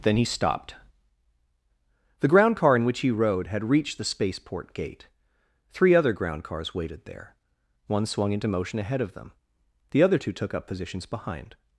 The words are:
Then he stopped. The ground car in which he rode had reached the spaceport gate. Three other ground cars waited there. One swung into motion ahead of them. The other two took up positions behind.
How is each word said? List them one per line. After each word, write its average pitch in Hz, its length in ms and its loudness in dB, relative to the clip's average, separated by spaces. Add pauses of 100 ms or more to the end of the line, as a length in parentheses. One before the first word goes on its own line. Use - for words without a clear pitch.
Then 107 160 4
he 120 80 4
stopped. - 500 -2 (1500)
The 143 60 2
ground 202 300 6
car 143 180 6
in 117 100 2
which 120 160 0
he 131 100 2
rode 104 360 0
had 107 220 -4
reached 147 300 0
the 107 60 -8
spaceport - 720 -6
gate. - 340 -10 (640)
Three 185 240 4
other 151 180 4
ground 82 320 -4
cars 80 300 -10
waited 80 320 -8
there. - 300 -18 (520)
One 101 180 0
swung 101 260 -2
into 104 160 -2
motion 92 320 -2
ahead 127 220 -4
of 95 120 -6
them. - 200 -18 (580)
The 139 100 4
other 190 160 4
two 110 140 -4
took - 220 -6
up - 140 -6
positions 92 380 -8
behind. 92 500 -10 (220)